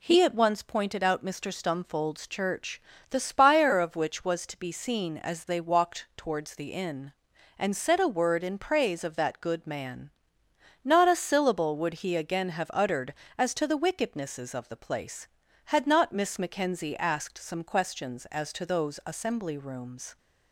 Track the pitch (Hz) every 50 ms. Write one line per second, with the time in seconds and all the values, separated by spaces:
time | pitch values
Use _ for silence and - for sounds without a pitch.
0 | - - 339 359 370 294 247 214 226 214 214 - - - - 220 202 196 - 196
1 | 190 185 185 - - 190 185 - - 202 180 - - 180 165 175 175 _ - 156
2 | 156 156 156 - - - - - 190 185 175 - - - - - _ - - -
3 | _ _ - 262 - - - - 269 277 302 320 311 269 208 185 170 165 - 165
4 | 156 156 - - - 185 175 170 - - - _ 180 175 165 - - - 240 220
5 | 185 165 156 131 - 135 170 165 - - 175 170 165 170 175 170 175 175 - -
6 | - _ _ - - 165 156 151 151 - - - 147 139 - 185 185 170 147 131
7 | 135 139 _ _ _ _ _ _ - _ _ - - 196 196 - - - 330 370
8 | 381 320 208 165 170 170 170 170 175 180 196 196 - - 302 302 269 208 170 165
9 | - 165 160 - 156 135 - _ - 170 165 165 _ 156 147 143 135 127 123 123
10 | 131 147 _ _ _ _ _ _ _ _ _ _ _ - _ _ _ 262 311 349
11 | 359 359 349 - - - 285 294 294 262 208 - 165 151 151 147 165 170 165 -
12 | - 185 175 165 156 - 185 190 190 185 156 170 156 - - - 202 202 175 135
13 | 127 123 - - - - - - 247 247 - - 302 269 311 277 302 370 370 -
14 | 240 202 _ 147 139 135 - - 123 123 - 127 117 _ 117 - - - 127 110
15 | - - - - - _ _ _ _ _ _ _ _ - - 302 - 285 302 330
16 | 320 - - 196 202 190 - - 185 - - - 190 180 180 170 165 151 147 -
17 | 165 170 151 151 - - _ - - - 175 165 165 - - 196 185 - - -
18 | 147 127 123 123 - - - 151 143 - - - 185 165 180 170 156 147 143 -
19 | _ - 160 - - 226 233 226 202 165 147 143 139 135 131 127 123 123 123 127
20 | - - - _ _ _ _ _ _ _